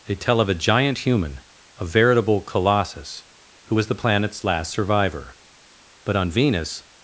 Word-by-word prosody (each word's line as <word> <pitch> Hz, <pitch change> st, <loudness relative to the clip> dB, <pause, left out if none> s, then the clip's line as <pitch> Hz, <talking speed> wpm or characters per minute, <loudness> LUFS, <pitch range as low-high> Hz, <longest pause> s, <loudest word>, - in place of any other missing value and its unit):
They 100 Hz, -, -3 dB
tell 115 Hz, +5 st, +1 dB
of 110 Hz, -3 st, +2 dB
a 95 Hz, -, +1 dB
giant 120 Hz, -, +2 dB
human, 90 Hz, -, -2 dB, 0.4 s
a -, -, -7 dB
veritable 110 Hz, +2 st, +3 dB
colossus, 100 Hz, 0 st, -2 dB, 0.4 s
who 110 Hz, -, -3 dB
was 110 Hz, -1 st, +1 dB
the -, -, -2 dB
planet's 105 Hz, -2 st, -1 dB
last 85 Hz, -4 st, -2 dB
survivor. 95 Hz, -, -2 dB, 0.7 s
But 105 Hz, -, -2 dB
on 95 Hz, -3 st, 0 dB
Venus 115 Hz, -, -1 dB
100 Hz, 155 wpm, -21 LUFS, 90-110 Hz, 0.7 s, veritable